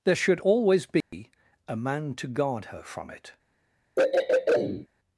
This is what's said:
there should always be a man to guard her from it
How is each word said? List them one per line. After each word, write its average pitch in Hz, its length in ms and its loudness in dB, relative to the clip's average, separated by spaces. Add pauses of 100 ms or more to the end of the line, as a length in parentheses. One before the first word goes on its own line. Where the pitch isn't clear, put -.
there 180 120 2
should 175 240 2
always 190 500 2
be 110 420 -4 (380)
a 120 80 -8
man 139 400 -4
to - 140 -10
guard 127 360 -2
her - 180 -16
from - 280 -14
it - 220 -20 (1800)